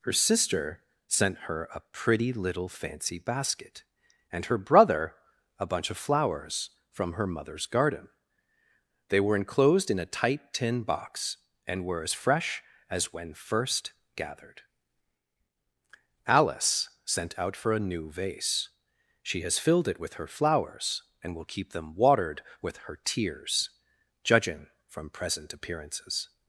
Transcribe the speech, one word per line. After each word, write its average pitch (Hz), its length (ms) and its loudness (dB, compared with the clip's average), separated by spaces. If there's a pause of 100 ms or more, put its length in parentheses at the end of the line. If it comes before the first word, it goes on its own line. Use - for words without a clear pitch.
Her 90 120 -2
sister 85 680 2 (260)
sent 95 320 2
her 82 340 -6
a - 180 -10
pretty - 420 2
little 90 340 -2
fancy 85 520 -8
basket, - 640 -4 (480)
and 90 140 -4
her 120 120 2
brother 98 580 6 (440)
a 98 80 -4
bunch 87 240 -2
of - 60 -6
flowers 131 760 -2 (180)
from 87 240 -2
her 101 140 0
mother's 78 400 -6
garden. 139 400 0 (1000)
They 98 100 4
were 104 160 4
enclosed 139 560 4
in 98 80 2
a 85 80 -4
tight - 460 -2
tin 120 280 0
box, - 560 -4 (300)
and 90 180 -4
were 87 160 -2
as 80 120 -4
fresh - 500 0 (260)
as - 240 -2
when 85 220 -10
first - 580 -2 (220)
gathered. - 460 -10 (1600)
Alice - 640 4 (160)
sent - 320 -4
out 92 180 -2
for - 160 0
a 110 80 2
new 87 300 -2
vase. - 600 -4 (520)
She - 200 -4
has 85 180 0
filled 170 280 4
it 87 140 -4
with 80 140 -8
her 78 140 -8
flowers, - 760 0 (180)
and 87 140 -8
will 82 100 -10
keep - 280 -8
them 80 200 -8
watered 98 480 4 (200)
with - 160 -6
her - 260 -14
tears, - 680 -4 (540)
judging 85 440 4 (180)
from 78 240 -12
present 82 420 -6
appearances. - 800 -8 (180)